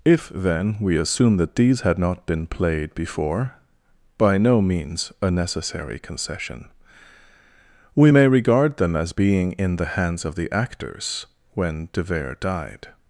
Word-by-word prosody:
If, 165 +1 +4
then, 95 +3 -1
we 95 -6 +1
assume 115 +4 +3
that 80 -3 -1
these 120 +1 +4
had 90 0 +1
not 90 0 -2
been 80 -1 -3
played 80 -2 -3
before 85 +9 -4 0.6
(by 100 -3 +4
no 115 +1 +5
means 85 -3 -2
a 95 - +1
necessary 90 0 -4
concession) - - -8 1.3
we 150 +1 +9
may 140 -2 +8
regard 130 +3 +4
them 85 -3 0
as 80 +2 -2
being 95 -2 +1
in 90 -3 -2
the 90 - -4
hands 85 -2 -2
of 80 - -6
the - - -5
actors - - -5 0.3
when 80 -2 -4
De 90 - -2
Vere 80 -8 -5
died. 95 -5 -6
90 Hz, 150 wpm, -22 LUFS, 85-110 Hz, 1.3 s, we